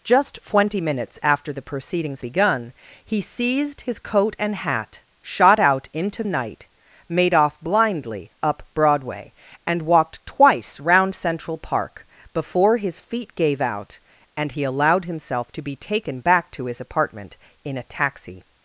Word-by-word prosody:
Just 265 +4 +3
twenty 205 -1 +2
minutes 150 -7 -3
after 145 0 +1
the 135 - -9
proceedings 140 +1 -5
begun, 125 - 0 0.3
he 215 -1 -2
seized 260 +7 0
his 245 -3 -2
coat 210 0 0
and 210 0 -2
hat, 195 - -4 0.2
shot 195 +3 +6
out 135 -7 +3
into 200 +8 -3
night, 130 - -5 0.4
made 180 +1 +2
off 150 -1 +4
blindly 160 - 0
up 150 -1 -2
Broadway, 145 -4 +1 0.3
and 170 0 -1
walked 160 0 +2
twice 280 - +4
round 185 +5 +4
Central 165 -1 -2
Park - - -5 0.3
before 185 +8 +2
his 195 -6 -2
feet 235 -2 -8
gave 145 -4 0
out 100 -4 -4 0.4
and 150 -1 -3
he 145 -2 -4
allowed 150 +7 +2
himself 135 -8 -4
to 160 - -8
be 140 -1 -8
taken 160 - -4
back 175 +5 +3
to 130 -4 -6
his 120 0 -4
apartment 110 - -4 0.3
in 140 -3 -7
a 125 - -7
taxi. 120 -10 -3
160 Hz, 150 wpm, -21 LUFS, 140-200 Hz, 0.4 s, shot